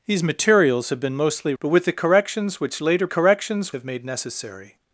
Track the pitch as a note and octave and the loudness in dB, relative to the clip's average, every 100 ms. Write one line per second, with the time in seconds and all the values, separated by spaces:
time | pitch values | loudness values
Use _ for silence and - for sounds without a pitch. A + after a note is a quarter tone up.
0 | - G3+ E3 C#3+ - G#3+ D3+ B2 A#2+ C3 | -2 -2 -2 0 4 6 6 2 -2 -4
1 | C3+ C3+ D3+ D3+ D#3 C3 D3 E3+ F3 E3+ | -4 0 -2 0 -4 -2 2 2 2 -2
2 | E3 F#3+ G3+ A3 G3+ - C#3 - D3+ F3 | 4 4 2 -4 -6 -4 -6 -2 0 0
3 | F3+ - F3 G3+ - G#3 F#3 C3 C3 B2 | 0 2 4 2 0 -6 -6 -8 -8 -10
4 | B2+ B2 B2 - A2+ F#2+ G2 _ _ | -8 -8 -8 -10 -12 -14 -18 _ _